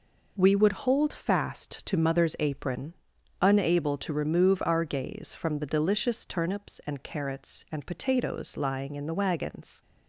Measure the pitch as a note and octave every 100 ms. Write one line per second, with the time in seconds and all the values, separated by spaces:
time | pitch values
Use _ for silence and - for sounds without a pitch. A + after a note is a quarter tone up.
0 | _ _ _ - F#3+ G3 G#3 - - C#4
1 | D4 - - F3 C3+ - - - - F3+
2 | D#3+ E3 E3 - D3+ C#3 - B2 C#3+ -
3 | _ _ _ _ G3 G#3 D3 F3 D3 C#3+
4 | - D3 D3+ E3+ F#3 F#3+ - E3 E3 C#3
5 | B2+ - - - E3 D3+ D3 D3+ D#3+ G#3
6 | - A3+ - - E3 G3+ - - - C#3+
7 | - D3+ C#3+ C3+ - - - D3 - -
8 | - C4 C#3 - - - C#3+ C3+ C#3 C#3+
9 | D3 E3 G3 F3 D3+ - - - _ _